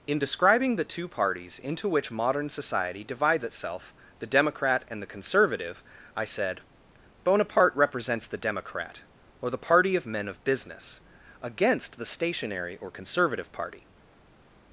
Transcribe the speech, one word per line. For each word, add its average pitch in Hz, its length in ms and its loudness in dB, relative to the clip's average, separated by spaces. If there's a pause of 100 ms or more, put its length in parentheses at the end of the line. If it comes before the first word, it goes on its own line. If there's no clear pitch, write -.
In 147 100 0
describing 214 600 2
the 165 60 -2
two 175 240 -6
parties 90 520 -2
into 156 280 -4
which 156 220 0
modern 131 400 0
society 98 540 -4
divides 143 400 0
itself, - 500 -8 (260)
the 117 80 -8
democrat 135 600 4
and 107 140 -8
the 98 60 -10
conservative, 101 760 0 (320)
I 110 100 -2
said, 95 360 -4 (640)
Bonaparte 196 520 4
represents 123 520 0
the 107 100 -6
democrat, 95 680 -4 (380)
or 123 80 -2
the 123 80 -2
party 180 380 4
of 165 100 -2
men 104 240 -6
of - 140 -14
business, - 580 -4 (400)
against 123 560 0
the 117 80 -8
stationary 101 720 -4
or 95 140 -10
conservative 110 600 -2
party. - 380 -10 (840)